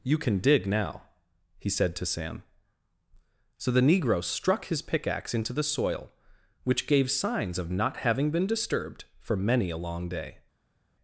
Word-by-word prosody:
'You 140 +4 +2
can 115 -11 0
dig 140 +5 +5
now,' 105 +2 -1 0.6
he 100 - -3
said 90 -3 +1
to 90 - -4
Sam. 80 -1 -3 1.1
So - - -3
the 130 +9 +6
negro 115 - +1
struck 90 - 0
his - - -2
pickaxe - - -2
into 115 +1 -1
the 150 - 0
soil, 150 -2 -1 0.5
which 130 0 +1
gave 135 -3 +4
signs 100 -9 0
of 85 -2 -5
not 90 +4 -1
having 135 +6 +1
been 170 +4 +1
disturbed 225 +1 -2
for - - -2
many 105 0 +2
a 80 - -4
long 85 +1 -5
day. 85 -3 -7
115 Hz, 165 wpm, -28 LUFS, 90-140 Hz, 1.1 s, the